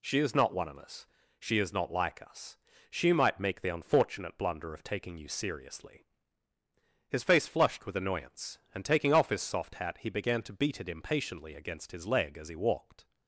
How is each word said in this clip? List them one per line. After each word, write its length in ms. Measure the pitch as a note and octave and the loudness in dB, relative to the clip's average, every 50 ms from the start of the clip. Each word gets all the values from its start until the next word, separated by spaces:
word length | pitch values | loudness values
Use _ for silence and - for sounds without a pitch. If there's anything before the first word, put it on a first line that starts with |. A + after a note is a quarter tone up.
"She 160 | - - C3+ C#3 | -2 2 2 2
is 160 | D3+ B2 - | 2 4 4
not 180 | C#3+ B2 - - | 4 4 4 2
one 140 | F2+ E2+ | -2 -4
of 100 | D2+ C#2+ | -4 -6
us; 300 | C#2 - - - - - _ _ _ _ _ _ _ | -14 -16 -16 -16 -16 -18 _ _ _ _ _ _ _
she 200 | - - A#2 G#2+ | -4 0 2 2
is 120 | G2+ F2 | 2 2
not 200 | F2+ G2 F2 - | 0 -2 -2 0
like 300 | E2+ F2+ F2 E2 - - | 0 0 0 0 -2 -8
us. 360 | - - - - - - - _ _ _ _ - _ _ | -20 -18 -16 -16 -16 -16 -18 _ _ _ _ -20 _ _
She 240 | - - - E3+ F3 | -4 2 4 4 6
might 260 | D#3 C3+ A2+ - - | 6 4 4 4 2
make 220 | G2 G2 F#2 - | -2 -2 -2 0
the 80 | - F2+ | -2 -2
unfortunate 680 | F2 E2+ - - - C#3 B2 - - - F#2 F2 _ | -2 -4 0 4 6 6 6 4 0 -8 -8 -10 _
blunder 360 | - G2 F2+ E2 D2+ D#2+ E2 D#2 | -2 0 0 0 -2 -6 -10 -10
of 100 | - _ | -10 _
taking 340 | - G#2+ G2 - F#2+ E2+ | -6 -6 -6 -6 -10 -12
you 100 | D#2+ D2+ | -12 -10
seriously." 760 | D2 - - - G2 E2 C#2+ B1+ C#2 - - - - - - _ _ _ _ _ _ _ _ _ _ _ _ _ _ _ _ _ _ _ _ _ _ | -8 -8 -6 -4 -4 -6 -6 -10 -14 -16 -16 -16 -18 -20 -20 _ _ _ _ _ _ _ _ _ _ _ _ _ _ _ _ _ _ _ _ _ _
His 140 | - B2+ - | -4 -2 4
face 240 | - F3+ D#3 - | 6 4 4 4
flushed 380 | - - D#3+ D#3 B2+ - - - | 0 4 4 4 4 4 -4 -10
with 120 | - F2+ | -4 -4
annoyance, 640 | G2 F#2 F#2+ F#2 D#2+ B1+ B1 _ - - - - _ _ _ _ | -2 0 0 -2 -2 -4 -8 _ -12 -12 -12 -12 _ _ _ _
and 120 | G2 G2 | -10 0
taking 280 | - D3+ D3+ - C#3+ D3 | 2 2 4 4 6 6
off 160 | D#3+ C#3 - | 6 6 4
his 120 | G#2+ F#2 | -2 -4
soft 340 | - - - F2+ E2 - - | -2 -4 -4 -4 -4 -6 -8
hat 240 | - F2+ F2 - - | -6 -6 -6 -6 -6
he 100 | - A2+ | -8 -4
began 340 | G2 G#2 G2+ A#2+ A#2+ A#2 G#2+ | -4 -2 0 0 0 0 -2
to 100 | - G2+ | -8 -4
beat 260 | - C#3+ D3+ - - | -2 -2 -2 -2 -4
it 100 | - - | -8 -8
impatiently 680 | E2+ E2 - - D#3 D3 - - - F2+ D#2+ D#2 D2 | -8 -8 -4 -2 -2 -2 -2 -6 -10 -10 -12 -12 -14
against 360 | D2 D#2+ F2 E2+ E2 - - | -10 -8 -10 -10 -10 -10 -12
his 160 | - F2 E2 | -12 -10 -4
leg 300 | G2+ B2+ B2 E2+ D2 D2 | 0 0 0 0 -2 -6
as 120 | D#2 D#2 E2 | -12 -12 -10
he 60 | E2 | -8
walked. 500 | D#2 G2 A#2 F#2 - _ _ - - _ _ _ _ _ | -2 0 0 0 0 _ _ -20 -20 _ _ _ _ _